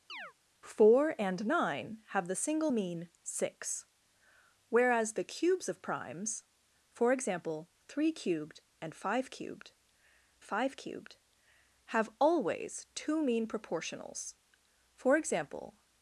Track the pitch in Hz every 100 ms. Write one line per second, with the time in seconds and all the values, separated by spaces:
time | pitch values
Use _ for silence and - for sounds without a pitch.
0 | _ 932 640 _ _ _ - - 214 247
1 | 302 - 196 185 220 339 202 143 - 220
2 | - 196 175 185 - 311 311 233 185 165
3 | 175 _ - - - _ - - - _
4 | _ _ _ _ _ _ _ 226 247 233
5 | 220 208 175 - 330 370 - 165 - 143
6 | 95 151 214 - _ _ _ _ _ -
7 | 240 262 240 175 165 156 165 _ - -
8 | 311 311 - 160 151 - _ _ 165 -
9 | 190 233 262 - - - - _ _ _
10 | _ _ _ _ - 202 269 - - -
11 | - - _ _ _ _ _ _ - 226
12 | 220 _ 294 339 175 - - - - -
13 | - 311 285 226 220 220 - 165 - -
14 | - - - - _ _ _ _ _ _
15 | 254 302 302 190 151 - - _ _ _